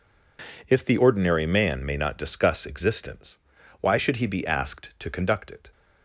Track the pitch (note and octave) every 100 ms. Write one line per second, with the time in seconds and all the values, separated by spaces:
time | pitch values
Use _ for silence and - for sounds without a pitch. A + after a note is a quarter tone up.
0 | _ _ _ - - - - C3 - A#2+
1 | B2+ G#2 F2+ E2 D#2+ G2 G2 C2 C#2 C#2+
2 | D2+ - C2 - F2+ D#2 - C#2+ F#2 -
3 | - - - - _ _ - - - A#2
4 | - B2 A#2 F#2+ D#2+ D2 C#2 - - _
5 | - - F#2 G#2+ - - - _ _ _